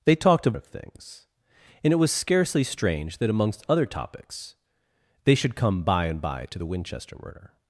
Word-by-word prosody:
They 155 - +7
talked 170 -3 +4
of 120 - 0
of - - -11
things, - - -18 0.6
and 155 - +5
it - - +4
was 160 -2 +3
scarcely 180 -6 +2
strange 80 -8 -3
that 115 -2 0
amongst 105 0 -1
other 155 0 +3
topics - - -12 0.7
they 135 - +7
should 135 -2 -1
come 100 -7 0
by 90 -1 +1
and 80 -1 -5
by 70 -5 -6
to - - -12
the 85 - -8
Winchester 90 +1 -9
murder. - - -18
110 Hz, 185 wpm, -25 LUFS, -, 0.7 s, They